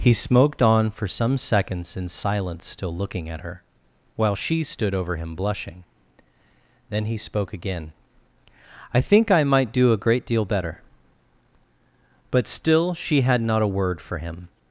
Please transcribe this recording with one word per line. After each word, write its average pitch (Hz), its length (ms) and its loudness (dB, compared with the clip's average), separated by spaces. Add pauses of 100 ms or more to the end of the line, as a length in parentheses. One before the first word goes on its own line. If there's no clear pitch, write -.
He 120 120 4
smoked 131 500 2
on 110 260 4
for 101 180 -6
some 120 300 -2
seconds 92 580 -2
in 92 120 -6
silence 92 580 -4
still - 260 -6
looking 85 380 -6
at 80 120 -8
her, 87 200 -10 (540)
while 107 180 2
she 160 300 -2
stood 101 320 -2
over 90 200 -2
him 82 200 -6
blushing. 92 480 -6 (1040)
Then 107 160 -2
he 110 120 -4
spoke - 360 -4
again. 87 400 -6 (1000)
"I 120 40 6
think 214 300 4
I 165 140 6
might 135 280 2
do 123 220 4
a 110 40 2
great 117 280 0
deal 113 180 0
better." 92 380 -4 (1500)
But 127 160 2
still 165 480 2
she 143 260 0
had 123 200 2
not 113 200 2
a 107 60 2
word 95 340 -2
for - 160 -8
him. 85 320 -8 (200)